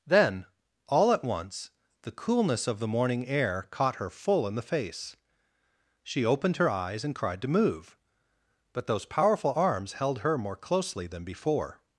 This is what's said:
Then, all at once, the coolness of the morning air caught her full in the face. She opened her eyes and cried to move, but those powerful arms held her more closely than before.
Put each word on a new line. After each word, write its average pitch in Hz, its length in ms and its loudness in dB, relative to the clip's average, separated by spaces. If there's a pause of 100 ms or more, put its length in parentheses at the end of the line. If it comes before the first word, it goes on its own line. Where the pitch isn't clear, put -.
Then, 143 400 4 (420)
all 180 260 4
at - 100 0
once, 98 480 -4 (300)
the - 100 -10
coolness 220 560 0
of 110 120 -2
the 113 80 -2
morning 120 400 0
air 120 420 -2
caught 131 280 0
her 95 120 -4
full 170 380 0
in 101 80 -4
the 120 60 -2
face. - 540 -6 (880)
She 127 220 -2
opened 143 320 2
her 170 120 4
eyes 98 340 -4
and 147 120 -4
cried 95 280 -4
to 131 40 -4
move, 139 480 0 (800)
but - 140 -6
those 123 180 0
powerful 175 500 2
arms 127 380 0
held 135 260 -2
her 151 180 0
more 101 180 -4
closely 170 520 -4
than 85 160 -10
before. 95 580 -4 (160)